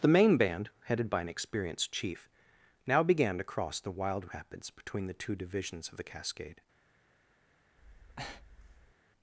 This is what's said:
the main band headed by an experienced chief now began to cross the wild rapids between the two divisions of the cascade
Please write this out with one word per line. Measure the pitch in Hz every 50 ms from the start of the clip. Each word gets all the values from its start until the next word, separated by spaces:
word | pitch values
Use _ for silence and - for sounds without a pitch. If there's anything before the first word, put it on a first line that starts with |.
the | -
main | 147 160 180 214 220 180
band | 117 113 90 85 87 107 - _ _ _
headed | - 120 113 120 104
by | 104 90
an | 87 85
experienced | 82 - - _ - 107 95 85 - - - -
chief | - - - 95 80 - - _ _ _ _ _ _ _ _ _ _ _ _
now | - 131 151 170
began | 165 180 156 127 101 90
to | 90 98
cross | - - - 92 80 - -
the | _ 101
wild | 87 92 95 98 95 101 104 - -
rapids | - - _ - 90 - -
between | _ - - - - 104 98
the | 92 90
two | _ - - 104
divisions | 92 95 87 92 98 92 - - 82 82 -
of | -
the | -
cascade | 87 - - 78 - - - - 80 76 - - _ _ _ _ _ _ _ _ _ _ _ _ _ _ _ _ _ _ _ _ _ _ _ _ _ - - - - - - - - - - - - - - - - - - - - _ _ _ _ _ _ _